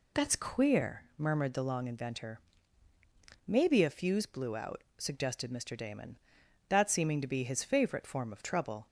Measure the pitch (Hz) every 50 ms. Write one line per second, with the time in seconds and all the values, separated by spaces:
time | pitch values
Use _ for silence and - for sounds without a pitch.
0 | _ _ _ 294 285 - - - - - - - 269 294 269 170 120 - - -
1 | - _ _ - 151 156 156 151 143 135 123 135 131 131 131 127 123 123 120 117
2 | 120 120 117 - - 113 110 - _ _ _ _ _ _ _ _ _ - _ _
3 | _ _ _ _ _ - - _ _ - 190 254 330 370 302 220 165 147 - -
4 | 180 180 190 214 208 - - 127 131 120 107 110 117 - - - _ _ _ _
5 | - - 143 - 143 131 117 - - 120 123 120 - - 120 110 117 107 104 104
6 | - - 107 - _ _ _ _ _ _ _ _ _ _ 196 196 208 202 - 185
7 | 160 156 151 147 135 131 139 131 127 123 135 - - - - 277 254 - - 131
8 | - - - 135 123 113 104 - - - - 175 151 - 110 107 107 _